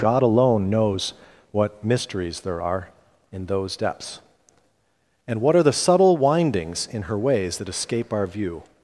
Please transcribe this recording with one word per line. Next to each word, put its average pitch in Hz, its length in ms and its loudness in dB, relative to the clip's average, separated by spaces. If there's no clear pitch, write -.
God 120 220 2
alone 113 480 4
knows 104 420 0
what 104 320 -2
mysteries 104 560 -2
there 87 240 -6
are 87 300 -4
in 95 140 -10
those 95 280 -4
depths, - 460 -6
and 110 160 -4
what 151 140 4
are 175 80 4
the 147 80 6
subtle 180 460 4
windings 135 760 0
in 110 120 -6
her 107 140 -6
ways 104 420 0
that 95 100 -10
escape - 420 -6
our 104 160 -2
view. 90 380 -8